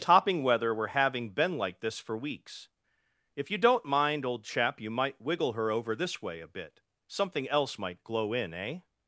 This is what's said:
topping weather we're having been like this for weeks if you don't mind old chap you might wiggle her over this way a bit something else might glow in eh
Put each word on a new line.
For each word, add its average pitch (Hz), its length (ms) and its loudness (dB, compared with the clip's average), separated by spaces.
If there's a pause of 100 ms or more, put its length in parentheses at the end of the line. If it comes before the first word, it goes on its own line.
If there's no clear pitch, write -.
topping 185 400 6
weather 117 320 4
we're 107 140 -2
having 127 420 0
been 147 300 0
like 95 200 -4
this 110 200 -4
for 110 180 -6
weeks - 520 -12 (680)
if 139 160 -6
you 202 80 -4
don't 240 260 4
mind 143 400 2
old 120 180 -2
chap 127 380 0
you 107 80 -6
might 131 320 -2
wiggle 143 320 0
her 110 160 0
over 110 260 0
this 175 280 -6
way 85 180 -6
a 80 60 -14
bit 82 340 -14 (260)
something 180 400 -2
else 139 320 0
might 92 280 -6
glow 110 280 -2
in 104 200 -2
eh 107 260 -8 (280)